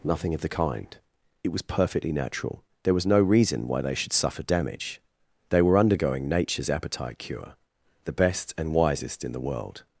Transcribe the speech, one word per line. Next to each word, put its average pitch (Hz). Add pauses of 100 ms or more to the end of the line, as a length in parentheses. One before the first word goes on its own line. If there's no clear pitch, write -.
'Nothing 82
of 78
the 85
kind. 60 (460)
It -
was -
perfectly -
natural. - (200)
There 95
was 90
no 101
reason 95
why 64
they 67
should -
suffer -
damage. - (480)
They 90
were 90
undergoing 82
Nature's 78
Appetite 69
Cure, - (500)
the 80
best 90
and 80
wisest 71
in 62
the 62
world.' 64 (160)